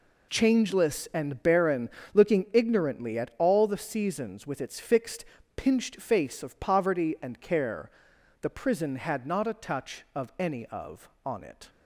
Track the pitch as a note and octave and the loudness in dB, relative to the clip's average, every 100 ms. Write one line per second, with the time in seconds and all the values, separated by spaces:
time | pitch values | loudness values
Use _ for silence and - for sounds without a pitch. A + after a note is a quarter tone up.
0 | _ _ _ - A3+ A3+ G#3 F#3 D#3+ - | _ _ _ 2 4 4 4 2 2 0
1 | - E3 C#3+ C3 E3+ E3+ E3 C3 A#2 - | -6 -4 -4 0 4 4 4 0 -4 -10
2 | - G3+ G#3 G3+ F#3 A#3 A3+ A3 D3+ A#2 | 0 4 6 4 4 2 4 0 0 -2
3 | A#2+ A2+ B2+ - E3+ G3+ G#3+ G3+ - A3 | -4 -4 -4 0 4 4 2 0 -6 -4
4 | G3+ D#3+ A2+ G2 - C#3 C3 - - A#3 | -2 -4 -10 -10 -10 -8 -8 -10 2 2
5 | - - - _ _ - C4+ C4 - - | 2 -16 -16 _ _ -2 0 0 -2 -14
6 | - G#3+ C3+ - C3+ - - F#3+ F#3+ F3+ | 0 0 0 -6 -14 -8 0 2 2 0
7 | D#3+ - C3 A#2 - E3 B2+ F2 - _ | -2 -4 -10 -12 -2 -2 0 -6 -12 _
8 | _ _ _ _ D3 - C4+ F#3 D#3 C3 | _ _ _ _ -8 -4 -4 -2 -4 -4
9 | E3+ C#3 B2+ F#3 A3 A3 - C#3+ - - | -4 -6 -4 -4 -4 -8 -6 -8 -8 -18
10 | _ E3+ A#2+ - F3+ B2+ A2 G2+ D#2+ D#2+ | _ -10 -8 -6 -4 -4 -8 -10 -10 -16
11 | - _ C3+ G#2+ C2 G#1+ - _ | -20 _ -10 -10 -12 -20 -20 _